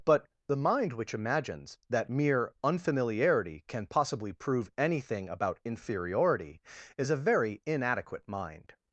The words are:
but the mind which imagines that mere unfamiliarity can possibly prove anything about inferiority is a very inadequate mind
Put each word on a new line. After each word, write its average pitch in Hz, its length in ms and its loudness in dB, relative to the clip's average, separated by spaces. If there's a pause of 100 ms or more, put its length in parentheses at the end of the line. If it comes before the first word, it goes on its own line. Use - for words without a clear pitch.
but 151 220 6 (220)
the 143 80 2
mind 175 380 2
which 113 200 -4
imagines 110 640 -4 (140)
that 117 180 0
mere 131 460 2 (100)
unfamiliarity 127 1040 2
can 110 220 -8
possibly 120 420 0
prove 123 480 -2
anything 131 500 -2
about 92 360 -2
inferiority 104 960 0 (360)
is 135 140 -2
a 151 60 2
very 135 500 0
inadequate 123 580 -2
mind 85 500 -8 (180)